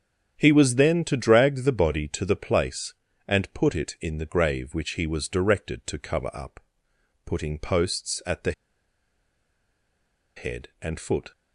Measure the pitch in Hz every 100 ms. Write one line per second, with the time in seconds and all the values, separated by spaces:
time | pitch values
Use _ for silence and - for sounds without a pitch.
0 | _ _ _ - 151 147 135 123 147 170
1 | 160 131 110 110 139 135 131 117 82 76
2 | 76 - 92 95 - 101 67 - - _
3 | _ _ - 98 - - 151 82 67 -
4 | 82 78 78 90 80 67 64 80 78 -
5 | 82 78 - 95 95 101 - 60 - -
6 | - 78 62 - 67 - _ _ _ _
7 | _ _ - 85 76 76 - 90 90 -
8 | - - - 85 92 82 _ _ _ _
9 | _ _ _ _ _ _ _ _ _ _
10 | _ _ _ - - 62 - _ 82 80
11 | - 76 - _ _